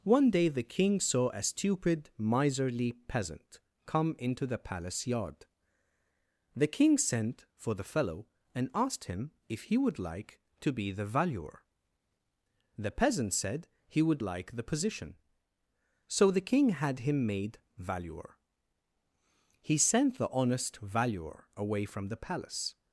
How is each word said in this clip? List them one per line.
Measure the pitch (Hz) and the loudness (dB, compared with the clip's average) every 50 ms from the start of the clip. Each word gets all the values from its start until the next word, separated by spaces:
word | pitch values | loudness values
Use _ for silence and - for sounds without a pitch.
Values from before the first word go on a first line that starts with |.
| _ | _
One | 190 233 285 285 247 | 6 6 8 8 6
day | 190 175 175 165 | 6 6 4 4
the | 143 127 117 | 2 0 -4
king | - - - 185 196 202 185 | -2 2 2 4 4 4 2
saw | - - - 127 123 120 | 0 2 2 2 2 2
a | - 101 110 | 0 -2 -4
stupid, | - - - - 196 196 185 - 170 165 156 147 - _ | -4 -2 0 0 0 0 2 2 0 0 0 -2 -14 _
miserly | - 107 107 117 131 143 147 131 131 135 131 120 120 123 120 117 | -2 0 2 4 4 4 2 2 2 -2 -2 0 0 -2 -2 -2
peasant | - _ - - 123 98 80 76 - _ _ - - _ _ _ _ _ | -6 _ -4 -4 -2 -2 -4 -8 -12 _ _ -20 -20 _ _ _ _ _
come | - - 156 160 160 156 | -2 0 2 2 2 0
into | - 123 123 127 - 143 | -2 -2 -2 -2 -2 -2
the | 127 120 | -4 -4
palace | 104 _ - 95 90 87 90 - - - | -6 _ -8 -8 -6 -6 -6 -6 -6 -4
yard. | 120 120 117 101 80 76 _ - _ _ _ _ _ _ _ _ _ _ _ _ _ _ _ _ _ _ _ _ _ _ | -2 -2 -2 -2 -6 -10 _ -20 _ _ _ _ _ _ _ _ _ _ _ _ _ _ _ _ _ _ _ _ _ _
The | 117 143 | -2 -2
king | 151 - - 285 311 294 | -2 2 4 6 6 6
sent | 262 - - 127 117 107 113 - - - _ _ | 4 4 2 0 0 0 -2 -4 -6 -16 _ _
for | _ - 120 107 | _ -4 -4 -4
the | 95 98 | -4 -6
fellow | - - 156 139 90 78 90 110 _ _ _ _ _ _ | -4 -2 -2 0 0 -4 -8 -12 _ _ _ _ _ _
and | 123 127 135 - | -6 -6 -2 0
asked | 202 254 269 - - - | -2 -2 -2 -4 -8 -8
him | - 90 92 127 151 _ _ _ | -6 -6 -6 -6 -8 _ _ _
if | _ 113 - - | _ -8 -8 -4
he | - 208 | -2 0
would | 254 277 247 151 - | 2 2 0 0 -2
like | 90 82 82 95 107 - - _ _ _ _ _ | -6 -6 -6 -8 -10 -12 -20 _ _ _ _ _
to | - 160 131 | -2 -2 -2
be | 117 101 98 | 0 -4 -4
the | 95 101 104 | -2 -4 -4
Valuer. | 101 110 139 175 185 127 90 76 - - - _ _ _ _ _ _ _ _ _ _ _ _ _ _ _ _ _ _ _ _ _ _ _ - | -2 0 0 0 0 -2 -6 -8 -10 -14 -16 _ _ _ _ _ _ _ _ _ _ _ _ _ _ _ _ _ _ _ _ _ _ _ -6
The | 104 104 | -6 -6
peasant | - - 233 294 247 165 117 98 - | 0 2 2 2 2 0 -2 -2 -2
said | - - 95 113 160 - _ _ _ _ | -2 -2 -4 -6 -6 -10 _ _ _ _
he | _ - 151 | _ 0 0
would | 160 160 156 139 | 2 2 0 0
like | 110 95 90 90 90 - - | -2 -4 -4 -6 -8 -8 -10
the | 117 117 | -10 -6
position. | - 160 151 175 214 - - 85 76 - _ _ _ _ _ _ _ _ _ _ _ _ _ _ _ _ _ _ | -6 -4 -2 -2 -4 -4 -6 -12 -12 -14 _ _ _ _ _ _ _ _ _ _ _ _ _ _ _ _ _ _
So | _ - - 202 196 | _ 4 4 6 6
the | 180 190 | 6 2
king | 185 - 254 277 294 240 | 0 2 4 4 4 4
had | 175 135 156 143 131 120 | 2 2 0 -2 -2 -2
him | 113 147 147 143 123 | -2 0 0 2 2
made | 107 101 98 98 110 - - _ _ _ | 0 0 -2 -4 -4 -8 -12 _ _ _
Valuer. | - 90 92 95 90 87 82 80 87 - - - _ _ _ _ _ _ _ _ _ _ _ _ _ _ _ _ _ _ _ _ _ _ _ _ _ | -12 -8 -6 -6 -6 -6 -8 -10 -12 -14 -16 -20 _ _ _ _ _ _ _ _ _ _ _ _ _ _ _ _ _ _ _ _ _ _ _ _ _
He | _ - 151 | _ 0 2
sent | 147 - - - 233 285 269 240 | 2 4 4 4 4 4 4 2
the | - 120 - | 0 -4 0
honest | - 131 131 123 123 127 - - - | 2 2 2 2 2 0 -2 -6 -8
Valuer | - 107 98 95 113 123 123 104 90 80 76 - - - _ _ | -10 -12 -2 0 2 2 2 0 -4 -6 -10 -12 -14 -20 _ _
away | - 104 104 107 104 104 | -6 -2 -2 0 -2 -2
from | - - 107 98 | -4 -6 -8 -6
the | 98 113 | -6 -8
palace. | - - - 180 143 - - - - - - - _ _ _ | -10 -8 -8 -8 -8 -8 -10 -10 -8 -8 -8 -10 _ _ _